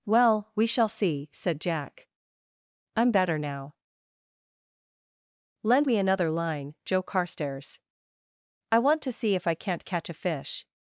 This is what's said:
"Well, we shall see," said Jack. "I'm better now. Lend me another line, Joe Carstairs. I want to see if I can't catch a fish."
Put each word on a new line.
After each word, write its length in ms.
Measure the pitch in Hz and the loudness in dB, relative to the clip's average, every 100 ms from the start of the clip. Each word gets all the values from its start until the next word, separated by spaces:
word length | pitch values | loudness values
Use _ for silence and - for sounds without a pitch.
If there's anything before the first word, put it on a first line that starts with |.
"Well, 460 | - 226 240 214 208 | 2 4 4 2 -2
we 100 | - | 0
shall 240 | 226 - 220 | 2 2 0
see," 400 | - 185 143 151 | 0 0 0 -6
said 300 | - 185 156 | -4 -4 -2
Jack. 460 | 175 160 139 - _ _ _ _ _ _ _ _ _ | -2 -4 -6 -14 _ _ _ _ _ _ _ _ _
"I'm 160 | - 247 | 0 2
better 260 | 208 185 156 | 4 2 0
now. 380 | 147 139 139 _ _ _ _ _ _ _ _ _ _ _ _ _ _ _ _ _ _ _ | -4 -6 -10 _ _ _ _ _ _ _ _ _ _ _ _ _ _ _ _ _ _ _
Lend 260 | 214 262 | 0 2
me 120 | 285 220 | 4 2
another 340 | 190 190 165 | 2 2 0
line, 440 | 160 170 151 139 - | 0 -2 -4 -8 -12
Joe 180 | - 185 | -2 -2
Carstairs. 760 | 185 185 175 - 147 135 - - _ _ _ _ _ _ _ _ _ | 0 -4 -4 -4 -6 -4 -10 -14 _ _ _ _ _ _ _ _ _
I 60 | 233 | 2
want 240 | 254 311 | 4 2
to 100 | 269 | -2
see 220 | - 220 | -2 0
if 120 | 185 - | 0 0
I 80 | |
can't 300 | 165 - 175 | -4 -4 -6
catch 240 | - 175 - | -4 -6 -6
a 60 | |
fish." 520 | 160 180 147 127 - - _ | -6 -4 -4 -6 -10 -12 _